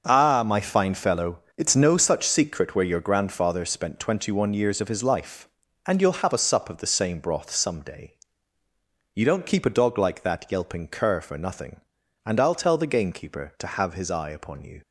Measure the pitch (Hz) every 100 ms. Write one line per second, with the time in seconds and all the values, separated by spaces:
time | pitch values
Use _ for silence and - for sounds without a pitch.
0 | 117 131 151 131 110 104 - 107 95 92
1 | 101 87 87 87 _ - - 131 147 175
2 | - 170 - - 156 - 87 98 92 87
3 | 92 98 98 - 87 90 85 - 85 -
4 | - 107 - 101 104 104 104 101 104 107
5 | 127 104 - - - _ _ _ - 190
6 | 190 180 185 120 - 113 - 85 - -
7 | 95 82 85 76 - - 101 82 71 -
8 | - _ - _ _ _ _ _ _ _
9 | _ - 117 190 180 196 123 120 120 117
10 | 92 - 90 85 - 95 85 85 80 -
11 | 110 87 - 71 90 - - - _ _
12 | _ _ 107 113 143 175 180 165 160 127
13 | 95 - 73 - 71 _ - - 95 80
14 | 90 85 76 76 - 71 62 64 _